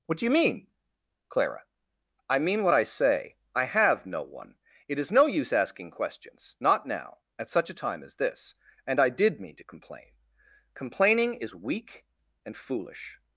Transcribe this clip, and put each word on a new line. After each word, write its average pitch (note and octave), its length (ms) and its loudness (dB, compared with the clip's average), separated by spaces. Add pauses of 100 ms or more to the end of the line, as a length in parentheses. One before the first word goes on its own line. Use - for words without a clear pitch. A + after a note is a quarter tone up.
"What D#3+ 120 -2
do - 80 -4
you A#3 60 4
mean, C#4+ 360 2 (600)
Clara?" C#2+ 340 0 (680)
"I C3+ 100 2
mean F#3+ 240 0
what E3+ 120 4
I B2 100 6
say. A2 540 0 (180)
I B2+ 100 0
have C#3+ 420 2
no E2+ 160 -6
one. C2+ 340 -14 (320)
It C#3+ 100 -4
is C#3+ 140 -4
no C4+ 140 8
use F3 260 -2
asking F#2+ 380 0
questions, - 720 -10
not C#3+ 260 2
now, E2+ 320 -8 (200)
at A#2 120 -8
such E3+ 200 0
a F3 40 -12
time F#2 280 -6
as D2+ 140 -18
this. - 380 -4 (320)
And C3 140 0
I C3 100 6
did F3+ 300 2
mean E2 160 -14
to - 80 -20
complain. - 500 -20 (600)
Complaining A3 600 2
is A2 200 -8
weak A#2+ 520 -8 (400)
and A2 100 -10
foolish. - 640 -8 (160)